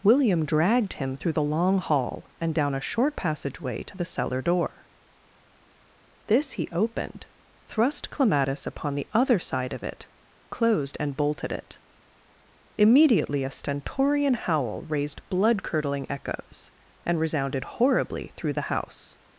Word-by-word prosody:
William 210 - +5
dragged 190 +9 +3
him 135 -1 -4
through 160 +4 -2
the 155 - +1
long 175 +6 +2
hall 145 -8 -1
and 165 -1 -1
down 145 -3 +1
a 135 - -1
short 265 - 0
passageway 140 - -3
to 195 - -13
the 175 - -2
cellar 130 -7 -2
door. 175 +5 -1 1.4
This 260 +6 +3
he - - -4
opened, 220 +7 -2 0.4
thrust 255 +7 0
Clematis 145 - +1
upon 145 -2 -4
the 145 - -4
other 245 -3 +4
side 130 -5 -2
of - - -7
it, - - -8 0.4
closed 190 - +1
and 145 -2 -2
bolted 150 0 -1
it. - - -7 1.0
Immediately 220 - +6
a 135 - -3
stentorian 270 - 0
howl 155 - -1
raised 150 -1 -3
blood 200 +3 +2
curdling 140 -3 -1
echoes 140 - -6 0.3
and 170 -2 0
resounded 140 -4 -1
horribly 255 +2 0
through - - -2
the - - -3
house. - - -4
165 Hz, 140 wpm, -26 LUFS, 140-225 Hz, 1.4 s, Immediately